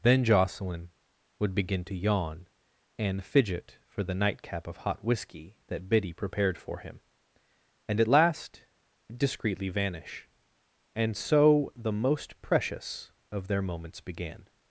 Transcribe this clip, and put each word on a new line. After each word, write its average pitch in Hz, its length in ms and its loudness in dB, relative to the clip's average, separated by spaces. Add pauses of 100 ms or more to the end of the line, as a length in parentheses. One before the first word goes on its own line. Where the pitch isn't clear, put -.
Then 127 200 6
Jocelyn 92 640 2 (500)
would 101 140 0
begin 92 320 0
to 95 100 -6
yawn, 87 520 0 (500)
and 95 260 -2
fidget 98 640 0
for - 180 -6
the 92 120 -2
nightcap 95 520 -2
of 82 100 -10
hot - 260 -4
whiskey 101 640 -4
that 92 220 -8
Biddy 101 240 2
prepared 95 440 0
for 85 220 -8
him, - 220 -14 (880)
and 107 120 0
at 113 80 4
last 156 580 2 (480)
discreetly 107 560 -2
vanish. 95 600 -4 (680)
And 113 220 0
so 151 580 4
the 113 160 -4
most 127 500 -2
precious - 680 -4 (200)
of 95 160 -6
their 98 140 0
moments 85 400 -8
began. 82 480 -10 (200)